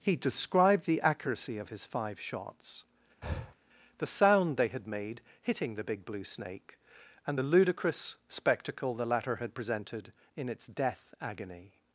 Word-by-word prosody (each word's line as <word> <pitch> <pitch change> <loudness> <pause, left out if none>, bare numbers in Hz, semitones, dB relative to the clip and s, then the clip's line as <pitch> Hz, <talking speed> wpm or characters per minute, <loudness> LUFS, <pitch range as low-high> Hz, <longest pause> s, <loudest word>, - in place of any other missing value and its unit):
He 195 -4 +4
described 185 +6 +4
the 160 -1 +4
accuracy 140 -6 +1
of 105 - -9
his 110 -2 -8
five 105 -2 -5
shots, - - -9 1.1
the - - -2
sound 195 -8 +6
they - - +4
had 130 -2 -8
made 105 +2 -6 0.2
hitting 225 - -1
the 105 - -5
big 100 -3 -5
blue 105 0 -8
snake, - - -11 0.5
and 145 - -1
the 130 - +1
ludicrous 180 +5 +4
spectacle 130 -2 0
the 120 +1 -3
latter 120 0 0
had 120 -1 -6
presented 115 -3 -5 0.2
in - - -5
its - - -7
death - - -3
agony. 90 +2 -10
120 Hz, 150 wpm, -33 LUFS, 105-160 Hz, 1.1 s, sound